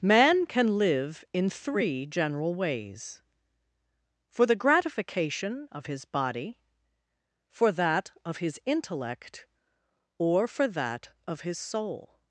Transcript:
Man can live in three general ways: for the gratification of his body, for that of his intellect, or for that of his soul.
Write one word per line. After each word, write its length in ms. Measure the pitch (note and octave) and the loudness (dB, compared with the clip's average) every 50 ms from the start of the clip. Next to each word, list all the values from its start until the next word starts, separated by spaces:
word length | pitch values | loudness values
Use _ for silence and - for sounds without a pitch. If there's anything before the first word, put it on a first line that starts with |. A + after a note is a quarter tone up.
| F3+ | 4
Man 440 | F#3+ G#3+ A#3 B3+ D4 F4 F#4 F4+ | 6 6 8 8 6 6 4 2
can 320 | - - B3 B3 A3 G3+ G#3 | 0 0 2 2 2 2 2
live 440 | G#3 F#3 D3 C3 C3+ D3 D#3+ - - _ | 2 4 2 2 0 -4 -8 -14 -16 _
in 160 | - F3+ F#3 | -2 0 0
three 600 | F#3+ - - - C#4+ C#4 D4+ C4 F3+ C3+ C3 C3+ | 0 -2 -4 -6 -4 -2 0 0 0 -2 -4 -6
general 480 | D3 - F3 D#3+ D3+ D3 C#3+ D#3 E3+ F3 | -4 -2 -2 -2 0 -2 -2 -4 -4 -2
ways: 680 | F3+ F#3+ D#3+ C#3 A#2 G#2 G2+ G2 A#2 - - - - _ _ _ _ _ _ _ _ _ _ _ _ _ _ _ _ _ _ _ _ _ _ | -2 -2 -2 -2 -4 -6 -12 -14 -14 -16 -16 -18 -20 _ _ _ _ _ _ _ _ _ _ _ _ _ _ _ _ _ _ _ _ _ _
for 160 | _ - A#3+ | _ 2 4
the 100 | A3 A#3 | 4 4
gratification 1080 | G3 - C#4 G3+ A#3 - D#4 - - F#3+ - - F#3+ E3 D3+ - - - G3+ A#3+ C#4 D4 C#4 | 2 4 4 4 4 4 0 -4 -6 -6 -4 -2 -2 -2 -2 -2 -4 -6 -6 -6 -8 -10 -12
of 140 | - D3 - | -14 -12 -8
his 200 | - C#3+ C3+ - | -8 -10 -10 -10
body, 520 | _ - C#3+ C3+ B2+ A#2 A#2+ C3+ G#3+ A#3+ _ _ _ _ _ _ _ _ _ _ _ _ _ _ _ _ _ _ _ | _ -2 0 0 0 -2 -4 -8 -8 -12 _ _ _ _ _ _ _ _ _ _ _ _ _ _ _ _ _ _ _
for 200 | _ - A#3 A3 | _ 2 2 2
that 400 | F3 E3 F3 E3 D#3 F3+ - - _ - _ | 4 2 2 2 2 0 -2 -4 _ -10 _
of 120 | E3+ E3 | -8 -6
his 220 | - F3+ E3 - - _ | -4 -4 -4 -4 -4 _
intellect, 800 | B3+ D4 E4 - - F#3 C#3 B2 A#2 B2+ _ - - - - - _ _ _ _ _ _ _ _ _ _ _ _ _ _ | -2 -2 -2 -2 -4 -6 -6 -4 -6 -8 _ -12 -20 -20 -20 -20 _ _ _ _ _ _ _ _ _ _ _ _ _ _
or 300 | _ E3+ E3 E3+ F#3 A3+ | _ 2 4 4 4 2
for 200 | A#3+ - - C#4 | 0 0 0 0
that 420 | B3 F#3 D#3 C3 A#2 A#2 A#2+ - - _ _ _ | 0 0 -2 -2 -2 -4 -6 -10 -18 _ _ _
of 140 | - E3 D3 | -8 -8 -6
his 180 | - F3 F3 - | -6 -8 -8 -6
soul. 580 | - - - A3 G#3+ G3+ C#3+ G2+ - _ _ _ _ _ | -8 -6 -6 -4 -4 -4 -8 -8 -12 _ _ _ _ _